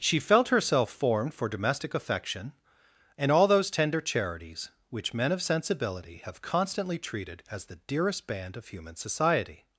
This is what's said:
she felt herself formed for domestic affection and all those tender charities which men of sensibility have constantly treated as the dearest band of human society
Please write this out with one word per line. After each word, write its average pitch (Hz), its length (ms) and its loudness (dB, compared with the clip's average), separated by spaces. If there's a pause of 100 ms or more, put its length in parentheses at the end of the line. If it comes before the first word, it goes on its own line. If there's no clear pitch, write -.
she - 180 2
felt 226 280 6
herself 156 420 4
formed 117 460 2
for 120 120 -2
domestic 110 460 -2
affection 104 600 -4 (640)
and 143 120 2
all 165 160 8
those 196 240 4
tender 156 300 0
charities 85 680 -4 (180)
which - 240 -6
men 120 180 0
of 180 120 -2
sensibility 101 800 -4
have - 160 -12
constantly 185 580 -2
treated 90 520 -8
as 101 160 -10
the 87 140 -16
dearest 170 460 -2
band 95 300 -8
of 117 120 -12
human 82 280 -12
society 123 720 0 (120)